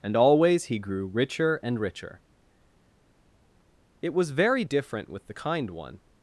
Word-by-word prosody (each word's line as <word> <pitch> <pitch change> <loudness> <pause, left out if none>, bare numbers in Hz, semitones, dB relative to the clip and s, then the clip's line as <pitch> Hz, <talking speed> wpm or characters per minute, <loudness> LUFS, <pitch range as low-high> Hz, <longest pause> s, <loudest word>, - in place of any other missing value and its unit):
And 105 +2 -4
always 160 +8 +6
he 115 -3 -4
grew 95 -1 -6
richer 135 +9 0
and 120 -3 -4
richer. 110 - -8 1.8
It 170 - -4
was 180 -4 +1
very 225 - +3
different 140 - -4
with 95 -2 -14
the - - -14
kind 150 - -4
one. 85 -2 -14
135 Hz, 145 wpm, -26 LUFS, 105-160 Hz, 1.8 s, always